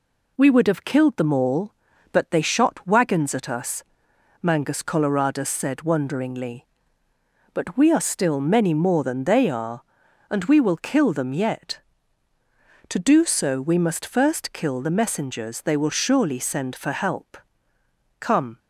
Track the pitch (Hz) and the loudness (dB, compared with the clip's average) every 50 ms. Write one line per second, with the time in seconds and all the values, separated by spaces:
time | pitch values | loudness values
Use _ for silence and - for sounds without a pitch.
0 | _ _ _ _ _ _ _ - 269 285 247 254 208 208 190 - _ - - 285 | _ _ _ _ _ _ _ 4 6 6 8 8 6 6 2 2 _ 0 4 4
1 | 311 294 - - 165 151 143 131 127 127 131 156 202 214 _ _ _ _ _ _ | 4 4 4 2 0 2 2 2 2 2 0 -2 -4 -6 _ _ _ _ _ _
2 | _ _ - 180 - _ - 160 151 - - - 233 - - - _ 175 202 233 | _ _ -2 -2 0 _ -2 0 0 0 0 2 0 0 0 -6 _ 2 2 2
3 | 247 - - 165 147 - - 131 - - 120 120 127 - - - - _ _ _ | 4 2 0 0 0 -2 -4 -8 -6 -6 -8 -8 -8 -10 -10 -12 -14 _ _ _
4 | _ _ _ _ _ _ _ _ - 175 165 151 135 - 147 - - - - 160 | _ _ _ _ _ _ _ _ 0 0 0 0 0 -4 -6 -8 -8 -4 -2 0
5 | 151 143 143 139 135 135 135 139 135 - - - - 143 131 - 156 165 165 156 | 0 2 0 0 0 -2 -2 -4 -6 -6 -6 -6 -6 -6 -6 -6 -2 -2 0 0
6 | 143 135 143 131 131 127 127 127 127 120 120 120 _ _ _ _ _ _ _ _ | 0 -4 -4 -6 -6 -6 -8 -8 -8 -10 -10 -14 _ _ _ _ _ _ _ _
7 | _ _ _ _ _ _ _ _ _ _ _ - - 196 - 247 294 320 320 208 | _ _ _ _ _ _ _ _ _ _ _ -8 -8 -6 0 2 4 4 4 2
8 | - - - - 190 170 147 139 139 151 202 240 214 180 156 151 170 190 180 156 | 0 -4 -4 -2 0 0 0 0 0 2 2 2 2 2 2 2 2 2 2 0
9 | 131 131 123 131 131 165 208 262 262 185 131 117 113 113 117 120 _ _ _ _ | 0 -2 -4 -4 0 2 2 2 2 0 -2 -4 -6 -8 -10 -12 _ _ _ _
10 | _ _ _ _ _ _ 202 202 180 185 294 302 254 202 170 - - - - 302 | _ _ _ _ _ _ -6 -4 2 4 4 4 4 2 0 -2 -4 -2 0 2
11 | 302 226 151 143 127 127 135 160 208 220 170 - _ - - - _ _ _ _ | 2 2 0 -2 -4 -4 -4 -2 -2 -2 -4 -6 _ -16 -16 -16 _ _ _ _
12 | _ _ _ _ _ _ _ _ _ _ _ _ _ _ _ _ _ _ - 214 | _ _ _ _ _ _ _ _ _ _ _ _ _ _ _ _ _ _ -8 -2
13 | 175 254 294 320 330 - - - 180 143 131 131 131 160 170 175 175 165 160 - | 2 4 4 4 4 2 -2 -2 -2 -2 -2 -2 -2 0 0 2 2 0 -2 -4
14 | - - - 254 269 302 320 - - - - - - 147 131 127 131 160 165 202 | -10 -4 0 0 0 0 0 -2 -10 -12 -10 -6 -4 -4 -4 -2 -4 -2 0 0
15 | 233 220 - - 147 131 - 123 110 113 117 - _ 165 151 147 151 151 - - | 0 -2 -2 -6 -6 -8 -8 -8 -10 -10 -10 -8 _ -2 0 0 0 -2 -2 -2
16 | - - 262 277 226 156 127 127 - - - 151 135 127 127 - - 151 135 - | 0 2 2 2 2 0 -2 -4 -6 -6 -4 -4 -6 -6 -8 -8 -6 -6 -6 -2
17 | - 190 143 - _ _ - - _ _ _ _ _ _ _ _ _ _ _ _ | -2 -4 -4 -4 _ _ -20 -20 _ _ _ _ _ _ _ _ _ _ _ _
18 | _ _ _ _ - - 233 180 139 117 113 _ _ | _ _ _ _ -2 0 0 0 0 -4 -12 _ _